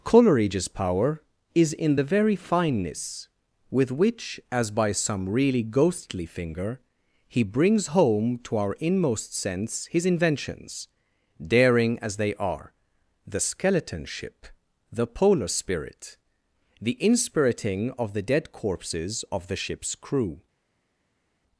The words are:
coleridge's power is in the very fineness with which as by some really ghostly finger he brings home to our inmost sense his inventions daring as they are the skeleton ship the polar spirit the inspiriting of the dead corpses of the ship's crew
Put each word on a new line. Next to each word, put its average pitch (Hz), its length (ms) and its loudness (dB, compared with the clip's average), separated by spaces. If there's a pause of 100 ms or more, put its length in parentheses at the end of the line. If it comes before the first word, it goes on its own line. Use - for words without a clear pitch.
coleridge's 117 640 6
power 101 540 -2 (320)
is 160 200 4
in 151 240 0
the 139 100 2
very 208 300 2
fineness 143 920 -2 (420)
with 127 220 2
which 202 480 -2 (120)
as 120 200 0
by 107 200 0
some 98 380 -2
really 127 320 0
ghostly 117 640 0
finger 90 540 -8 (480)
he 120 160 0
brings 165 440 2
home 123 580 2
to - 120 -4
our 101 180 0
inmost 165 640 -2
sense 98 540 -6
his 170 160 -2
inventions - 840 -2 (560)
daring 117 540 4
as 104 180 -6
they 104 180 0
are 85 380 -6 (540)
the 98 120 -4
skeleton 156 680 -2
ship - 400 -14 (460)
the 117 160 -2
polar 185 400 2
spirit - 680 -6 (640)
the 110 240 -2
inspiriting 123 960 0
of 107 160 -4
the 104 80 -2
dead 127 300 -2
corpses 92 800 -6
of 90 160 -6
the 92 100 -4
ship's - 380 -8
crew 110 460 -4 (1200)